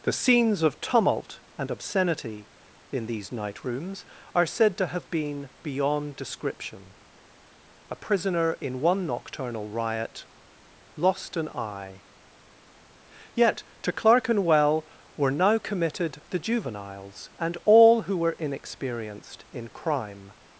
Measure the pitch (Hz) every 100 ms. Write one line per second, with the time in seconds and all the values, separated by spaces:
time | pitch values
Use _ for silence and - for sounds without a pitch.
0 | - - - 240 233 190 156 - - 240
1 | 175 113 - - - - 131 120 - 196
2 | 180 160 123 104 104 - - - - 135
3 | 113 113 98 120 104 101 131 120 180 196
4 | - - - 175 170 - 214 - 175 175
5 | - 165 147 143 139 - 156 135 139 147
6 | 147 135 135 - 143 - - 98 95 -
7 | - - - - - - - - - -
8 | - 196 180 170 165 - 135 127 156 196
9 | 170 127 - - 127 117 104 110 113 113
10 | 113 - - - - - - - - -
11 | 175 180 - 170 156 135 110 98 95 95
12 | - - - - - - - - - -
13 | - - - - 233 - - - - -
14 | 220 240 - 220 175 151 147 156 - -
15 | - - 135 143 190 220 - 190 165 -
16 | 170 - - 180 - 233 147 104 101 98
17 | 98 - - - 170 170 - 226 226 233
18 | 160 185 165 - 151 139 - - 131 120
19 | 107 104 - - - 123 117 - 165 143
20 | 107 101 98 - -